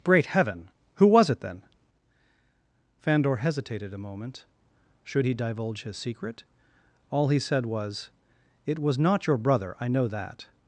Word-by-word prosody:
"Great 180 -4 +6
Heaven! 95 - 0 0.3
Who 200 0 +8
was 225 +1 +8
it 130 - -1
then?" 95 0 -11 1.4
Fandor 145 -3 +2
hesitated 115 -8 -4
a - - -11
moment.... 100 +6 -12 0.6
Should 135 -1 -1
he 130 0 +1
divulge 115 -2 -5
his 105 -3 -11
secret? 115 -1 -8 0.7
All 145 0 +1
he 145 0 +3
said 135 -1 -1
was: 105 -2 -6 0.6
"It 150 +2 -2
was 145 -3 0
not 185 +4 +2
your 150 -3 +3
brother 110 -7 0
I 120 - -5
know 130 0 +1
that!" 105 -3 -10
125 Hz, 150 wpm, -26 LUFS, 105-145 Hz, 1.4 s, Who